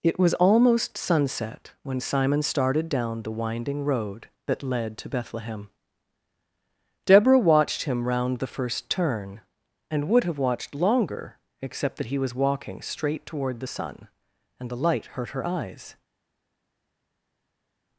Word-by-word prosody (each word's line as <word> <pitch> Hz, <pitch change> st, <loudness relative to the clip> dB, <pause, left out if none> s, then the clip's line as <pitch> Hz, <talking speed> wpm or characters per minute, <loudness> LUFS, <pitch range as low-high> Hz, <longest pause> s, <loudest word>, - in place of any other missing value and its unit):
It 165 Hz, -1 st, +2 dB
was 180 Hz, -2 st, +4 dB
almost 230 Hz, +6 st, +5 dB
sunset 135 Hz, -9 st, -1 dB
when 130 Hz, -2 st, -4 dB
Simon 140 Hz, +3 st, +1 dB
started 150 Hz, +2 st, +1 dB
down 115 Hz, -6 st, -2 dB
the 110 Hz, -, -6 dB
winding 115 Hz, +6 st, -4 dB
road 110 Hz, -6 st, -3 dB, 0.2 s
that -, -, -2 dB
led 115 Hz, -5 st, -3 dB
to -, -, -9 dB
Bethlehem. 115 Hz, -4 st, -6 dB, 1.4 s
Deborah 210 Hz, +7 st, +9 dB
watched 160 Hz, -, +4 dB
him 125 Hz, -5 st, -2 dB
round 125 Hz, 0 st, 0 dB
the 135 Hz, -, -3 dB
first 125 Hz, -2 st, -4 dB
turn 110 Hz, -, -2 dB, 0.5 s
and 150 Hz, 0 st, -1 dB
would 245 Hz, +2 st, +6 dB
have 170 Hz, -5 st, -4 dB
watched 125 Hz, 0 st, -1 dB
longer 195 Hz, -, 0 dB, 0.2 s
except -, -, -4 dB
that -, -, -4 dB
he 140 Hz, +4 st, -2 dB
was 135 Hz, -3 st, -2 dB
walking 135 Hz, +2 st, -2 dB
straight 150 Hz, 0 st, -4 dB
toward 135 Hz, -6 st, -4 dB
the 130 Hz, -, -6 dB
sun -, -, -8 dB, 0.5 s
and 125 Hz, -1 st, -9 dB
the 120 Hz, -, -6 dB
light 165 Hz, +5 st, +1 dB
hurt 125 Hz, -2 st, -7 dB
her 135 Hz, -, -5 dB
eyes. 175 Hz, -, -6 dB
135 Hz, 140 wpm, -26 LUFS, 120-160 Hz, 1.4 s, Deborah